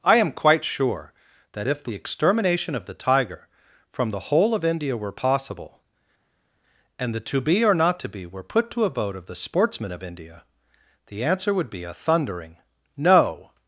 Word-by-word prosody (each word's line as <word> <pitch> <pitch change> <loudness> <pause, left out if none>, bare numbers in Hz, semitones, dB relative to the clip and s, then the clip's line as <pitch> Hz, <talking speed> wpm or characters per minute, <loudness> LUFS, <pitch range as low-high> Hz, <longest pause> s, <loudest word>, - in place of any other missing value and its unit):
I - - +8
am 220 - +3
quite 155 +1 +4
sure 135 -2 -2 0.4
that 105 +3 -6
if 145 +1 -1
the 115 - -6
extermination 175 - +1
of 115 -8 -5
the - - -11
tiger 130 -2 0 0.4
from 125 -3 -2
the 100 +3 -7
whole 205 +10 +4
of 205 - -3
India 150 -6 -1
were 105 -2 -6
possible, 135 +4 -3 1.2
and 125 -2 -3
the 115 - -4
to 135 +5 -1
be 170 - +2
or 210 -3 +6
not 175 +2 +2
to - - -6
be 95 -3 -11
were 95 +2 -12
put 230 - 0
to 235 -2 +1
a - - +2
vote 105 -7 -4
of 90 -1 -12
the - - -11
sportsmen - - -1
of 90 +1 -10
India, 85 -2 -13 0.6
the 105 +3 -7
answer 185 +6 +1
would 185 -4 -2
be 90 -3 -9
a 85 0 -9
thundering 90 - -2 0.4
"No!" - - +4
135 Hz, 190 wpm, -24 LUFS, -, 1.2 s, I